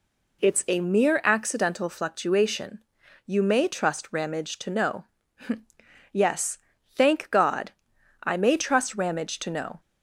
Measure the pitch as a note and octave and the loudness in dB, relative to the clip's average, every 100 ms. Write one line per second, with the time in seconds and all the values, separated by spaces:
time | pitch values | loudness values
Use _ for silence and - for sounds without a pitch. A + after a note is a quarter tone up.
0 | _ _ _ _ G3 F#3 - F3+ F3 G3+ | _ _ _ _ 2 2 -2 -2 2 4
1 | C4+ D#4 - A3 A3 A#3 F3 F3 F3 - | 4 4 2 0 -2 -2 -2 -2 -6 -4
2 | D#3+ - F3 G3 G#3+ - - G#3+ _ _ | -6 -4 0 2 2 -2 -10 -14 _ _
3 | _ - - G3 G3 A3 F4+ - D#3+ D3 | _ -20 -2 0 2 2 2 0 0 0
4 | - D#3+ D#3 D#3+ D#3 - - F#3+ F3 - | -8 -6 -4 -6 -6 -10 -6 -2 -2 -4
5 | - _ _ _ - A3 _ _ _ - | -14 _ _ _ -8 -8 _ _ _ -20
6 | _ G3 F#3 D#3+ - - _ _ _ - | _ 0 0 0 -6 -8 _ _ _ 2
7 | C4 D#4 - G3+ D#3 - - _ _ _ | 4 4 2 2 2 0 -8 _ _ _
8 | _ _ - F3+ G#3 D#4+ - C4 - G#3 | _ _ -6 2 2 2 2 0 0 -4
9 | F3+ E3 D#3+ - F3+ D#3+ - E3 _ _ | -2 -2 -6 -8 -6 -6 -6 -12 _ _